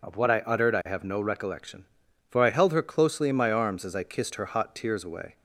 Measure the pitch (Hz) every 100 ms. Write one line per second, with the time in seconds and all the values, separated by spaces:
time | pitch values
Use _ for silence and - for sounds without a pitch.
0 | 95 85 120 113 - 113 117 104 98 95
1 | 95 101 104 101 101 82 - 90 - _
2 | _ _ _ 123 120 123 190 156 - -
3 | 156 - 143 131 117 110 113 95 95 95
4 | 90 - 117 - 101 113 110 - 113 104
5 | 87 82 87 _